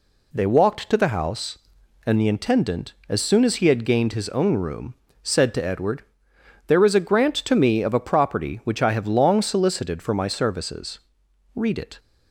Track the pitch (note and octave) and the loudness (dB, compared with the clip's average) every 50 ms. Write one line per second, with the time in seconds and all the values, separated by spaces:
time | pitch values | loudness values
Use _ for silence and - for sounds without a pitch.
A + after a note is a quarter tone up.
0 | _ _ _ _ _ _ - B2 G2 G2 A2+ C#3+ F3+ G#3+ - - - _ - G#3+ | _ _ _ _ _ _ -4 -2 0 2 4 4 4 4 0 -4 -4 _ 0 0
1 | A3 D3+ A2+ F2+ D#2 D#2+ G#2+ - - - - _ _ _ _ _ _ _ _ _ | 2 0 0 -2 -2 -4 -4 -6 -10 -12 -14 _ _ _ _ _ _ _ _ _
2 | _ A#2 A2 A2 A2 G#2+ G#2 G#2 - - B3 C4 C3+ A2+ F2 - - - _ _ | _ 0 0 2 2 2 0 -2 -2 0 0 2 2 0 -4 -6 -8 -12 _ _
3 | _ - - G#2 - - G3 A3 B3+ A#3+ - - F3+ D#3+ C3+ A#2 A2+ B2 A#2+ A#2 | _ -6 -4 -4 0 2 2 4 4 2 0 2 2 2 2 2 2 0 2 2
4 | A#2 A2+ A2 A2+ G2 - - B2 E3 G#3 D3+ G2+ F2+ D#2+ C2+ A1+ A#1+ A#2+ - _ | 2 0 -2 -4 -8 -4 -4 -2 0 0 0 0 -2 -4 -6 -8 -10 -14 -14 _
5 | _ _ _ _ _ - - D#3+ C3+ A#2 - - E2 F2+ F#2+ - F2+ G2+ B2+ C#3+ | _ _ _ _ _ -2 2 2 2 2 0 -4 -4 -4 -6 -4 -4 -6 -6 -6
6 | _ _ _ _ _ _ _ _ _ - - _ _ - D3+ F3 G#3 G#3 F#3+ G3+ | _ _ _ _ _ _ _ _ _ -20 -20 _ _ 2 4 4 4 4 4 2
7 | E3+ - G3+ A3 C4 D4+ C#4+ - - - C4 G#3+ C#3 A#2+ A2 A2 F#2+ G#2+ A#2 A#2+ | 0 2 2 2 2 2 0 -4 -2 0 2 4 4 4 4 2 0 0 -2 -2
8 | - - - D#3 C#3+ - - G2+ D#2+ C#2 D#2 A2+ _ A#2+ A2 - C#3 A2 A2 A2+ | -2 0 2 2 2 0 -2 -6 -4 -6 -8 -6 _ -6 -2 0 0 0 0 0
9 | G2 G#2+ G#2+ A#2+ C3+ D#3+ G3 A3 G#3 - - G3 F#3 F#3 F#3 - - F2 E2+ E2 | -2 0 2 4 4 4 4 2 0 0 -2 0 0 0 -2 -2 -6 -6 -6 -6
10 | - - G#2+ G2 F#2+ G2 - - C3 A2+ F2+ F2 D#2+ - - - - - - - | -4 -4 -2 -2 -2 -4 -2 -2 -2 -2 -2 -4 -10 -10 -12 -12 -12 -14 -16 -16
11 | _ _ _ _ _ _ _ _ _ _ _ G#3+ A3 A3+ F3 - - _ - - | _ _ _ _ _ _ _ _ _ _ _ -4 -4 -4 -4 -4 -8 _ -18 -20
12 | _ _ _ _ _ _ | _ _ _ _ _ _